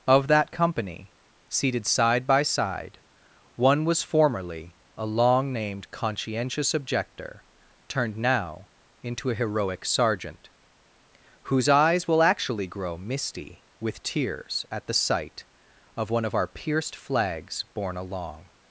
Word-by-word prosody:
Of 135 +1 +6
that 150 0 +5
company, 115 - -2 0.4
seated 125 -5 0
side 120 +2 +4
by 135 +1 +5
side, 150 - -2 0.6
one 135 +5 +4
was 170 0 +3
formerly 90 - 0 0.2
a 110 - -5
long 125 +5 +3
named 100 -4 -6
conscientious 115 +5 -2
objector, 140 -5 -4 0.4
turned 120 -6 -2
now 110 -9 -1 0.3
into 120 +1 -4
a 120 - -1
heroic 105 -5 -2
sergeant, - - 0 0.9
whose 135 +1 +2
eyes 160 +5 +5
will 160 -1 +5
actually 125 - +2
grow 90 -2 -7
misty 125 +10 -6 0.2
with - - -5
tears - - -3
at - - -7
the - - -4
sight - - 0 0.5
of - - -4
one 115 0 0
of 110 - -4
our - - +1
pierced 155 0 -3
flags - - -3
borne 95 -3 -5
along. 90 0 -9
120 Hz, 130 wpm, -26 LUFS, 105-140 Hz, 0.9 s, Of